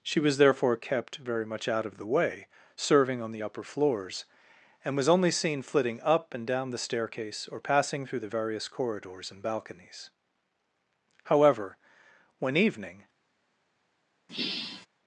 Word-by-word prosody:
She - - +1
was 150 -3 +3
therefore 135 -4 +6
kept 115 - -4
very 120 -5 -4
much 110 0 -7
out 110 0 0
of 100 -3 -10
the - - -11
way, - - 0 0.3
serving 130 -4 +4
on 110 -1 -7
the 110 -1 -8
upper 105 0 -8
floors, 140 -11 -1 0.6
and 135 - -3
was 140 +3 +2
only 175 0 +6
seen 160 -5 0
flitting 120 -1 0
up 160 0 +2
and 115 -3 -8
down 130 0 -1
the 120 - -6
staircase 110 -2 -5
or - - -9
passing 140 0 +1
through 125 0 -5
the 105 - -9
various 110 0 -4
corridors 95 -7 -6
and 95 0 -20
balconies. 110 -2 -8 1.2
However, 140 -10 +5 0.6
when 130 +2 -2
evening 160 - +1
125 Hz, 145 wpm, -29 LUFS, 110-145 Hz, 1.2 s, therefore